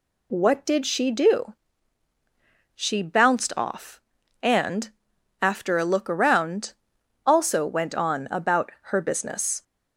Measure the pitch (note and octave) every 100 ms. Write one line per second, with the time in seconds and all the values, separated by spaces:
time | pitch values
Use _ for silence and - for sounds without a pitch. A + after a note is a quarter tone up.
0 | _ _ _ F#3 G3 C#4 - D4+ C#4 -
1 | B3+ A#3 F4 - - - _ _ _ _
2 | _ _ _ _ _ _ _ - - G#3+
3 | E3 A3 B3 B3 - - - - - -
4 | _ _ _ _ A#3+ A3 - F#3 A3+ _
5 | _ _ _ _ F#3+ G3+ - E3+ E3+ F#3+
6 | - E3+ C4+ G#3 D#3+ F#3 - _ _ _
7 | _ _ - D#4+ D#4+ E3+ D3+ D#3+ E3 -
8 | E3 C#3+ - F#3 F3 F3 - - - G3
9 | F3 - - - - - _ _ _